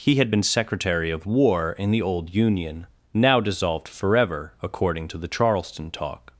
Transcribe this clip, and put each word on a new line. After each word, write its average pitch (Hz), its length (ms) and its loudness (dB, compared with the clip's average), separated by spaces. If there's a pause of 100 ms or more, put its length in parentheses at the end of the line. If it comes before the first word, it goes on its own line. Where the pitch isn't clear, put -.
He 143 120 4
had 127 160 4
been 104 140 2
Secretary 90 680 0
of 80 140 -6
War 101 480 2
in 101 180 -2
the 110 100 2
old 87 320 -4
Union, 90 540 0 (260)
now 127 280 4
dissolved 90 480 -2
forever, 98 720 0
according 82 480 -4
to - 80 -12
the 85 100 -6
Charleston 90 640 -2
talk. - 500 -10